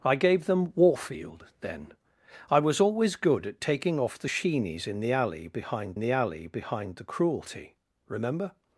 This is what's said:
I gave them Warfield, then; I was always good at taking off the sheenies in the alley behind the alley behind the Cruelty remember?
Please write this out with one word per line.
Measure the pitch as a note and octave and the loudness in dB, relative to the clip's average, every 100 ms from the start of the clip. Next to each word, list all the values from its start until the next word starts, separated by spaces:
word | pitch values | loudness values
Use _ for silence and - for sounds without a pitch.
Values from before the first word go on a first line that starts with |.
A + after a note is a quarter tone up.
I | C3 | 2
gave | C#3 F3+ F#3 | 4 4 4
them | - F#3 F3+ | 2 2 2
Warfield, | - F3 C#3+ - D2+ E2 D#2+ - _ | 6 6 6 -6 -10 -12 -16 -20 _
then; | F#2+ D#2+ D2+ - _ _ _ - - | -8 -8 -12 -20 _ _ _ -20 2
I | D3 | 2
was | D3+ D3 | 4 4
always | G3+ G#3+ A3 | 4 4 0
good | - F3+ A2+ | 2 2 2
at | G2 - | 0 -6
taking | - C#3+ F3 D#3 | -2 0 0 0
off | A#2+ - | -2 -2
the | C3+ | -6
sheenies | - F#3 D3 F#2+ D#2+ A2 | -2 0 0 -2 -6 -6
in | G#2 | -4
the | A2+ | 0
alley | C3 A2+ D#2+ E2 | 0 0 -4 -10
behind | - - A2+ F#2+ F#2 | -10 -6 -6 -6 -4
the | A#2 | -2
alley | C3 A2 D#2+ E2 | 0 -2 -4 -10
behind | A2+ - A2+ G2+ F2 | -10 -6 -6 -6 -12
the | |
Cruelty | - - E3+ A#2+ - - D2 _ _ _ _ | -12 -2 0 -2 -8 -16 -18 _ _ _ _
remember? | G#2+ A#2 D#3+ F#3+ _ _ | -6 -4 -4 -8 _ _